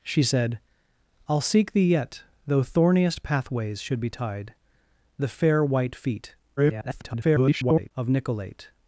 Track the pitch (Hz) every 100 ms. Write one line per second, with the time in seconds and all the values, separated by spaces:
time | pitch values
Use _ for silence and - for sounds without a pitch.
0 | - - 131 127 117 117 _ _ _ _
1 | _ _ - 151 - 214 208 202 185 165
2 | 117 - - _ - 139 127 170 170 180
3 | 180 - - 143 - 123 107 104 - 123
4 | 117 - 117 101 104 _ _ _ _ _
5 | _ - 135 - 160 151 147 135 127 -
6 | 135 104 - _ _ - 147 110 - -
7 | - 120 160 143 131 - 123 160 - -
8 | 120 131 131 107 95 - - _